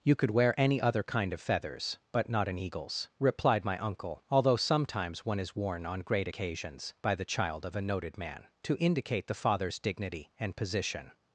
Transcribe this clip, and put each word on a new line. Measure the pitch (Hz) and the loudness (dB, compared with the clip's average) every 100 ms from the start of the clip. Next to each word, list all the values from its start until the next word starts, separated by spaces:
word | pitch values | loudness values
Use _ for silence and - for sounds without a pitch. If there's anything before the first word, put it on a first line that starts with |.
"You | 143 | 4
could | 139 117 | 4 4
wear | 107 123 131 | 6 4 6
any | 135 139 | 4 4
other | 120 110 | 4 2
kind | - 120 95 | 0 0 0
of | 82 | -2
feathers, | - 95 78 62 - - _ | 0 0 0 -8 -8 -8 _
but | 120 110 | -2 0
not | 113 98 | 0 0
an | 92 | -2
eagle's," | 92 82 71 - - _ | -4 -6 -8 -8 -10 _
replied | 135 - 143 107 | 2 4 2 4
my | 104 92 | 0 -2
uncle, | 107 98 90 76 _ | -4 -4 -8 -8 _
"although | 135 131 | 4 6
sometimes | 120 - 151 143 107 87 87 | 2 2 2 2 -2 -4 -4
one | 113 101 | -4 -2
is | 90 107 | -4 -4
worn | 98 87 | -4 -4
on | 85 92 | -4 -6
great | - 107 90 | 0 0 0
occasions | - 92 80 85 69 - - | -4 -6 -4 -10 -12 -14 -6
by | 104 90 | -2 -2
the | |
child | 90 - 90 78 | -2 0 -2 -2
of | 87 101 | -6 -4
a | |
noted | 98 98 85 85 | -2 -2 -4 -8
man, | 82 - - _ | -10 -10 -16 _
to | - 139 | -4 0
indicate | 170 160 - 107 - | 2 2 0 -4 -2
the | |
father's | 107 120 101 92 - | 0 2 2 0 -2
dignity | 110 92 95 80 - _ | -4 -2 -6 -6 -12 _
and | 107 - | -6 -4
position." | 101 98 - 73 67 _ _ | -2 -2 -2 -6 -10 _ _